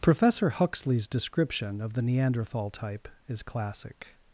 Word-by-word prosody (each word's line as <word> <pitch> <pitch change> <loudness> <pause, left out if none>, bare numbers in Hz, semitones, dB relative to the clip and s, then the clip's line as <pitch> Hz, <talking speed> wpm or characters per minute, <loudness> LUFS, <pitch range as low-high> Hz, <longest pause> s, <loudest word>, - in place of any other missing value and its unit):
Professor 215 +4 +6
Huxley's 130 - +1
description 120 -4 -1
of 110 0 -6
the 125 - -1
Neanderthal 120 -4 0
type 105 0 -9 0.2
is 115 -4 -4
classic. 105 -4 -8
120 Hz, 125 wpm, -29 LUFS, 110-130 Hz, 0.2 s, Professor